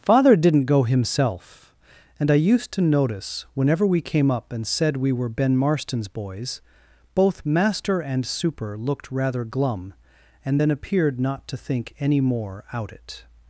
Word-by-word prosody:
Father 250 +3 +7
didn't 155 -6 +4
go 140 +1 +4
himself, 125 - -1 0.5
and 150 0 +2
I - - +6
used 220 +12 +3
to 195 - -1
notice 135 - 0
whenever 150 +9 +2
we 180 -3 +2
came 145 -2 +1
up 120 -3 -3
and 115 -2 -6
said 155 +6 +1
we 135 0 0
were 125 -1 -2
Ben 130 +3 +1
Marston's 130 -6 -1
boys 105 +4 -8 0.5
both 190 -2 +2
master 185 +4 +1
and 130 -5 -3
super 110 -9 -4
looked 135 +4 -5
rather 130 -2 -2
glum, 110 -6 -4 0.5
and 140 +2 +1
then 150 0 +3
appeared 150 -1 0
not 135 +2 -3
to 135 - -7
think 125 -2 -6
any 145 0 +1
more 110 -7 -2
out 115 -5 -6
it. - - -15
135 Hz, 165 wpm, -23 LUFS, 120-155 Hz, 0.5 s, Father